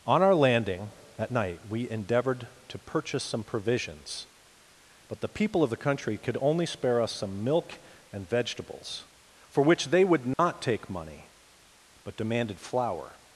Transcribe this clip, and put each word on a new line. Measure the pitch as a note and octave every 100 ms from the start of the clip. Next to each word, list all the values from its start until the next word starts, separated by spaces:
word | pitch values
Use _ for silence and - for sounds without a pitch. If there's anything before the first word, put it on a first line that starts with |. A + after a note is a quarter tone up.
On | - C#3+
our | F#3+
landing, | F3+ C3+ A#2 G2+ F2+ G#2 - - -
that | A2
night, | B2 F#2+ E2+ G#2
we | A2+ B2
endeavored | A2 F#2+ A#2+ B2+ B2+ A#2 - -
to | -
purchase | - E3 - C3+
some | - B2
provisions, | G#2+ A#2 G2+ A#2+ - D2+ - - - - - - - _ - - -
but | A2
the | C#3
people | - G#3+ G#3
of | C#3
the | A2
country | D3 C#3 - G#2
could | - A#2
only | C3+ E3+ E3
spare | - B2+ A#2+
us | A2
some | - G#2 G2
milk | A#2 E3 - - - - -
and | G2+ F#2+
vegetables, | A#2+ A#2 - - - - - - - - - -
for | -
which | C#3 E3+ C3+
they | E3+
would | F#3+ D#3+ B2
not | C3+ E3+ -
take | - G#2 -
money, | F#2 D#2 D2 - - - - _ _ _ -
but | - -
demanded | A2 A#2 A#2 F2+
flour. | - B2 A#2+ E2+ C2+ - -